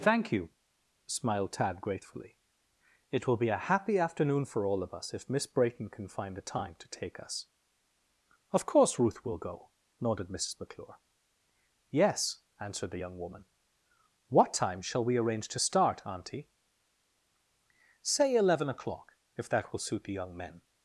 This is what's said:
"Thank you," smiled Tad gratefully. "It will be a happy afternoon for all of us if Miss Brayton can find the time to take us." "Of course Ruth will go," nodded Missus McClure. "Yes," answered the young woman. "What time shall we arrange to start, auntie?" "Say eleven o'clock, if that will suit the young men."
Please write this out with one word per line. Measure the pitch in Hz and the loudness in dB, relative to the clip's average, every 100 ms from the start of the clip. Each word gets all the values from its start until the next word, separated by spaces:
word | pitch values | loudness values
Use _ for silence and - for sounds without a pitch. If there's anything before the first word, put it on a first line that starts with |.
"Thank | 208 226 214 | 4 4 2
you," | 104 85 _ _ _ _ _ | 0 -2 _ _ _ _ _
smiled | - - 120 104 95 | -8 -4 0 0 -2
Tad | - 104 92 | -2 -2 -2
gratefully. | 107 95 - - - _ _ _ _ _ _ _ _ | -6 -6 -8 -16 -16 _ _ _ _ _ _ _ _
"It | 131 - | -2 0
will | 113 | 2
be | 117 | 2
a | 101 - | 0 2
happy | 196 196 196 | 0 2 0
afternoon | 165 - 147 143 | 0 2 2 2
for | 135 113 | 0 -2
all | 98 98 | 0 0
of | 90 | -2
us | 90 - | -8 -10
if | 110 - | -10 -4
Miss | 135 | -4
Brayton | - - 120 - 104 | -2 2 2 0 -10
can | - 95 | -10 -8
find | - 98 | -6 -6
the | 95 | -8
time | - - 92 85 | -6 -6 -6 -12
to | - | -16
take | - 90 - | -10 -10 -10
us." | - - - _ _ _ _ _ _ _ _ _ _ | -10 -10 -10 _ _ _ _ _ _ _ _ _ _
"Of | 190 | -2
course | - 302 262 - | 4 6 6 4
Ruth | 117 - | 2 2
will | 98 85 | -8 -6
go," | 92 87 - _ _ _ | -8 -10 -16 _ _ _
nodded | 120 101 92 | -2 -2 -4
Missus | 92 - - | -6 -6 -8
McClure. | - - - - _ _ _ _ _ _ _ _ _ | -14 -14 -18 -20 _ _ _ _ _ _ _ _ _
"Yes," | 135 196 - - - _ _ | 2 4 2 -4 -6 _ _
answered | 104 - 95 | -10 -6 -6
the | 90 | -6
young | 90 92 | -8 -8
woman. | 87 90 - _ _ _ _ _ _ _ _ | -10 -12 -20 _ _ _ _ _ _ _ _
"What | 139 247 | 6 6
time | - 104 92 | 2 0 -2
shall | - 131 | -2 0
we | 117 123 | 2 4
arrange | 113 110 - | 2 0 -4
to | 123 | -4
start, | - 190 170 - - | 0 4 4 2 -8
auntie?" | 92 - 131 - _ _ _ _ _ _ _ _ _ _ _ _ _ _ _ | -10 -10 -12 -12 _ _ _ _ _ _ _ _ _ _ _ _ _ _ _
"Say | - - 277 240 | -4 4 4 6
eleven | 190 160 147 | 6 4 2
o'clock, | 123 117 82 - _ _ - | -2 -6 -6 -12 _ _ -10
if | - | 0
that | 113 - | 0 0
will | - | -6
suit | - 107 | -4 -4
the | - | -4
young | 95 92 87 | -6 -6 -10
men." | 87 85 _ _ | -12 -14 _ _